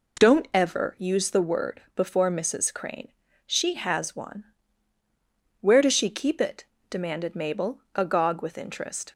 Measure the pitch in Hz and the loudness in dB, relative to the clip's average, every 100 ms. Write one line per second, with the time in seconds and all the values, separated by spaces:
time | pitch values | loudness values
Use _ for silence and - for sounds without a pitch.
0 | _ - 214 302 - 190 180 - - - | _ 6 8 8 4 0 0 -2 -6 -4
1 | 185 190 190 196 170 170 - - _ - | -2 -2 0 0 0 -2 -4 -10 _ -4
2 | 185 185 185 170 165 - - - - - | -2 0 0 0 -4 -4 -6 -6 -12 -12
3 | - _ _ _ - - 349 349 185 160 | -16 _ _ _ -6 -2 -2 -2 -2 -2
4 | 156 - - 208 - _ _ _ _ _ | -4 -10 -12 -14 -18 _ _ _ _ _
5 | _ _ _ _ _ _ 185 247 285 - | _ _ _ _ _ _ 6 6 6 2
6 | 220 - 277 320 - - - _ _ 185 | -2 -2 -4 -2 -4 -4 -20 _ _ -8
7 | 175 160 170 - 156 151 185 277 _ - | -6 -6 -6 -6 -6 -4 -6 -6 _ -4
8 | 180 180 165 170 160 - - - - - | 0 2 2 -2 -8 -10 -12 -10 -10 -10
9 | - | -12